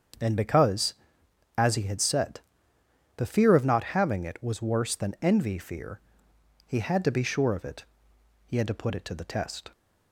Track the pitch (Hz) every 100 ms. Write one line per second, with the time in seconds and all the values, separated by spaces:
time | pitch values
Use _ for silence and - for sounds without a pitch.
0 | _ - 113 107 104 151 127 95 - -
1 | _ _ _ _ _ - 120 110 101 104
2 | - 143 - - _ _ _ _ _ _
3 | _ - 120 - 226 165 131 117 - 185
4 | 190 95 85 - 120 110 113 113 113 -
5 | 104 - 165 214 120 92 - 82 - -
6 | _ _ _ _ _ _ _ 123 101 190
7 | 170 123 123 - 135 95 69 - - _
8 | _ _ _ _ _ 120 110 101 117 95
9 | - 82 85 107 - - - _ _ _
10 | _